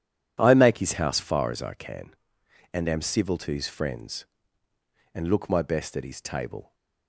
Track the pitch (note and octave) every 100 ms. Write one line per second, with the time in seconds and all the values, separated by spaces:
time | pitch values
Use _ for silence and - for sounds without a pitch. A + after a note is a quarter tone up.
0 | _ _ _ - A2+ C3 B2 - F2+ -
1 | D#2 - - D#2 A#1+ B1 A1+ G1+ - G1+
2 | G1+ _ _ _ _ _ _ F2 E2 D#2+
3 | D#2 - F#2 F2 - C#2+ - - D2 A#1
4 | A1 - - _ _ _ _ _ _ _
5 | _ - E2+ G2+ - F2+ D#2 D#2 - -
6 | C2 B1+ - D2 A#1 G#1 - _ _ _